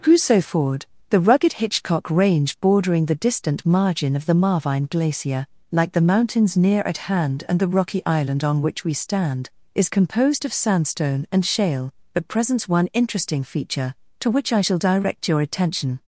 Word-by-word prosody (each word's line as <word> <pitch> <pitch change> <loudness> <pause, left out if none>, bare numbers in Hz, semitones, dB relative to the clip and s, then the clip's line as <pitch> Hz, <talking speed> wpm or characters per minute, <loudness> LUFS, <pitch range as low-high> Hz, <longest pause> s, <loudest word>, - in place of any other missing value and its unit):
crusoe 320 - +6
ford 140 -5 -2 0.3
The 200 - +5
rugged 255 - +5
Hitchcock 210 -7 -2
range 165 -5 +2
bordering 185 -4 +3
the 160 -2 0
distant 175 -6 -2
margin 170 -5 +1
of 140 +2 -5
the 170 - +3
Marvine 155 -7 +1
glacier, 145 -5 -2 0.3
like 165 +1 +1
the 170 - +1
mountains 210 +2 +3
near 200 +3 +3
at 175 0 -6
hand 155 -7 -1
and 175 - +1
the 195 - +1
rocky 190 +1 -1
island 145 -2 0
on 150 0 +1
which 155 +4 -3
we 160 - -1
stand, 145 -6 -3 0.3
is 195 -3 +2
composed 245 - +1
of 280 - -4
sandstone 155 -7 0
and 190 -1 +2
shale, 145 - 0 0.2
but 175 -1 -3
presents 230 -1 -1
one 175 0 +2
interesting 205 - -1
feature, 135 -1 -5 0.3
to 240 - +1
which 270 0 0
I 215 - +4
shall 190 -1 +2
direct 190 +2 0
your 155 -2 +2
attention. 150 -4 -2
175 Hz, 170 wpm, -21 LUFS, 150-200 Hz, 0.3 s, crusoe